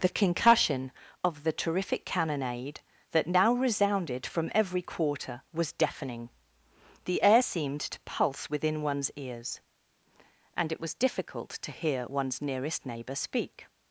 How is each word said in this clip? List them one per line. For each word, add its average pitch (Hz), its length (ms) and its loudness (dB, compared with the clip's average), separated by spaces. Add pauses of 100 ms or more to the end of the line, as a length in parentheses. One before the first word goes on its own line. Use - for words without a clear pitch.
The 185 80 4
concussion 175 800 4 (320)
of 151 200 -2
the 160 80 2
terrific 165 540 -2
cannonade 139 760 -2 (300)
that - 160 2
now 185 260 6
resounded 202 720 0
from 165 260 -2
every 180 300 2
quarter 143 640 -2 (100)
was 160 200 0
deafening; 123 560 -2 (760)
the 180 160 0
air 220 220 8
seemed 147 400 -2
to - 200 -8
pulse - 480 -2
within 151 320 0
one's 143 360 -2
ears, 123 420 -8 (960)
and 160 160 -2
it - 80 -4
was 160 140 -6
difficult - 560 -2
to - 220 -10
hear 131 340 -2
one's 135 380 -2
nearest 139 420 -2
neighbour 120 300 -6
speak. - 500 -4 (260)